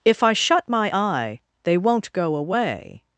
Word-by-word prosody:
If 225 +1 +4
I 225 -1 +6
shut 340 - +3
my 220 -3 0
eye 130 - -2 0.2
they 170 0 +2
won't 230 +3 0
go 170 -4 -1
away. 185 +11 -4
205 Hz, 170 wpm, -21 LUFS, 170-230 Hz, 0.2 s, I